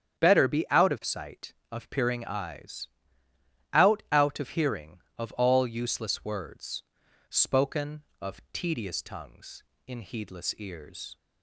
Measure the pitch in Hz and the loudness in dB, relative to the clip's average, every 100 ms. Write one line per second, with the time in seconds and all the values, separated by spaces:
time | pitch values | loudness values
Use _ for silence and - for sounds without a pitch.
0 | _ _ 165 190 131 143 - 147 185 135 | _ _ 6 8 6 2 2 4 4 2
1 | - - 76 - - _ _ 117 - - | -6 -8 -10 -14 -18 _ _ -10 -4 0
2 | 123 120 - 104 87 73 - - - _ | 0 -2 -6 -6 -6 -10 -14 -14 -16 _
3 | _ _ _ _ _ _ _ 147 190 220 | _ _ _ _ _ _ _ 6 6 4
4 | _ 151 147 - 139 - 147 95 76 85 | _ 4 4 0 -4 0 0 -2 -8 -20
5 | _ - 117 - 123 131 127 113 120 - | _ -8 -8 2 4 4 2 -2 -4 -4
6 | 107 - 107 101 76 - - - _ _ | -4 -4 -4 -6 -6 -14 -12 -12 _ _
7 | _ _ _ - - 131 139 151 147 151 | _ _ _ -2 2 2 2 -2 -6 -10
8 | _ _ 95 - _ - 175 139 98 - | _ _ -10 -10 _ -6 -4 -2 -4 -8
9 | - 87 69 58 - - _ _ - 123 | -8 -12 -12 -16 -18 -20 _ _ -12 -10
10 | 101 113 104 90 - - 101 85 73 - | -6 -6 -6 -6 -8 -6 -8 -10 -12 -14
11 | - - _ _ | -14 -16 _ _